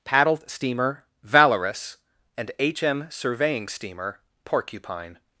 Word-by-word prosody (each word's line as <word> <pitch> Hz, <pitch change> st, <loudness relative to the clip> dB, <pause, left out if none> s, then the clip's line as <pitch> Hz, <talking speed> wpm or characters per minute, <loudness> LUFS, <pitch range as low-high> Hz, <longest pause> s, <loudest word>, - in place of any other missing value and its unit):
paddled 150 Hz, +3 st, +3 dB
steamer 130 Hz, +2 st, -3 dB, 0.2 s
Valorous, 150 Hz, 0 st, +5 dB, 0.4 s
and -, -, -7 dB
H 155 Hz, +4 st, 0 dB
M 145 Hz, 0 st, 0 dB
surveying 125 Hz, -5 st, -2 dB
steamer 100 Hz, 0 st, -9 dB, 0.3 s
Porcupine. 85 Hz, -1 st, -6 dB
135 Hz, 100 wpm, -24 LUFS, 100-150 Hz, 0.4 s, Valorous